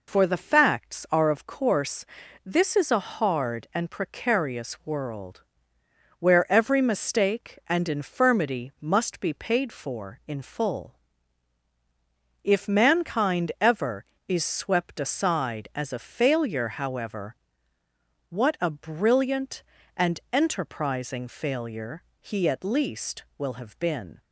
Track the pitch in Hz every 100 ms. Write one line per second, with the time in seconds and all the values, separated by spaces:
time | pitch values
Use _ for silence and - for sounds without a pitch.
0 | - 196 185 175 - 302 262 120 _ -
1 | - 160 156 147 - - 262 160 139 -
2 | - - - - 190 247 381 427 330 220
3 | - - 214 160 123 117 - 170 170 -
4 | - - 247 214 147 120 117 - - 147
5 | 131 107 92 - _ _ _ _ _ _
6 | _ _ 175 175 - 208 220 269 254 202
7 | - 226 196 220 - - - 175 170 147
8 | 139 - 254 233 143 127 127 _ 151 202
9 | - - 175 147 - 240 262 - 147 120
10 | 98 120 - 143 - - 220 117 - _
11 | _ _ _ _ _ _ _ _ _ _
12 | _ _ _ _ - 202 - 202 247 339
13 | 339 226 196 175 170 - 220 233 139 101
14 | - _ - 180 - - - 180 - -
15 | 139 - 190 160 123 110 107 - 147 120
16 | - - 247 320 285 147 113 107 139 127
17 | 113 110 104 - _ _ _ _ _ _
18 | _ _ _ 175 254 - 170 147 - 156
19 | 214 254 262 269 269 - _ _ _ -
20 | 175 170 _ 262 320 - 156 - 143 127
21 | 123 127 123 - 147 131 117 110 110 160
22 | _ _ - 202 170 135 190 262 233 110
23 | - - - _ 139 120 113 - 170 143
24 | 92 - _